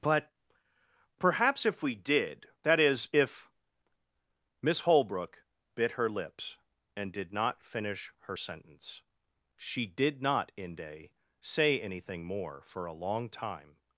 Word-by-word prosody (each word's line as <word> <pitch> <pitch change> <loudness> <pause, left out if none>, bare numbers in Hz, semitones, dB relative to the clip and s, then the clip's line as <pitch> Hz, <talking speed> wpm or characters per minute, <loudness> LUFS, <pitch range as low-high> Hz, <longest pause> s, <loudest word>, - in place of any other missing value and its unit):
"But 150 0 +3 0.9
perhaps 235 +10 +4
if 220 - +2
we 135 -5 0
did 140 +9 +1 0.2
that 160 +1 +7
is 140 -6 +5
if" 145 -5 +3 1.1
Miss 160 +4 +2
Holbrook 140 - +3 0.3
bit 115 0 +1
her 115 -2 +1
lips 105 - -7 0.4
and 100 -3 -6
did 95 -4 -7
not - - -1
finish 105 -3 -6
her - - -8
sentence. - - -10 0.5
She 120 - -3
did 135 - 0
not, 140 +1 +1
inde, 80 -5 -11 0.3
say 150 -4 +4
anything 90 -3 -8
more 85 -6 -7
for 90 -1 -9
a 85 - -8
long 105 +8 -4
time. 75 -8 -9
115 Hz, 130 wpm, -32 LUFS, 90-150 Hz, 1.1 s, that